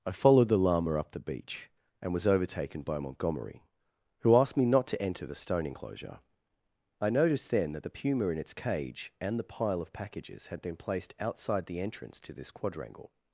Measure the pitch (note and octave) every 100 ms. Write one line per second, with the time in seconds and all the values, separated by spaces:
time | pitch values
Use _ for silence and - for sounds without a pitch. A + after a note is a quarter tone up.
0 | F#2+ F#2 C#3 C3+ A2+ G#2 F#2 E2+ E2 D#2
1 | - D#2 C#2+ C2+ - - - _ _ _
2 | F#2 F2 G2+ F#2+ F2+ - C#2+ D#2 C#2+ D2+
3 | C#2 C2 E2+ D2 G#1+ - _ _ _ _
4 | _ _ A#2 A#2+ C#3 - A#2+ C3 B2 -
5 | G2 F2+ C2 D2 - F2+ D2+ - G#1+ G1+
6 | - - _ _ _ _ _ _ _ _
7 | G#2+ A#2+ E3 C#3+ - A2+ D#2+ D2+ E2+ -
8 | C#3 C3+ G2 D#2+ D2 - B2 E2+ C2 -
9 | - _ G2 A#2 A2 - A2 F2+ D#2+ -
10 | G#2 - - - - E2 F2+ E2 - F#2+
11 | - - A2 - - G2+ E2+ F2 G2+ -
12 | - - - C#2 C2+ - G2+ D#2+ A#1 G1+
13 | - _ _